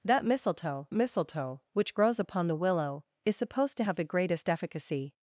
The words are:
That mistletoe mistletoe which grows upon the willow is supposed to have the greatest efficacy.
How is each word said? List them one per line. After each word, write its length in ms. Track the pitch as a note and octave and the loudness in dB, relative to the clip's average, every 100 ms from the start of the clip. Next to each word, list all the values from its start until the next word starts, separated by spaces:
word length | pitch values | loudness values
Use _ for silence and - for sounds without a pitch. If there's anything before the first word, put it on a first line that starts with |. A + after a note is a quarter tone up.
That 220 | G3 C4 | 4 2
mistletoe 640 | A3 C4 - D#3+ E3 C#3 D3 | 4 2 0 -2 -4 -4 -2
mistletoe 680 | G#3+ B3 - D#3+ D#3 C3 C3+ _ | 0 0 0 -2 -4 -4 -8 _
which 220 | G3+ G3+ | -2 0
grows 240 | - G#3+ A#3 | 4 2 2
upon 300 | F#3+ F#3 E3+ | -2 0 0
the 80 | D#3 | 2
willow 480 | F#3 F3 D3 C#3 - _ | 2 2 0 -6 -12 _
is 120 | - - | -2 -2
supposed 420 | A3+ - C#4 - | -4 0 0 0
to 60 | |
have 140 | G#3 F3+ | -2 0
the 120 | D#3 | 0
greatest 400 | F3+ F3+ E3+ - | 0 0 0 0
efficacy. 680 | E3 E3 D#3 - C#3+ C#3 _ _ | -2 -4 -8 -4 -4 -4 _ _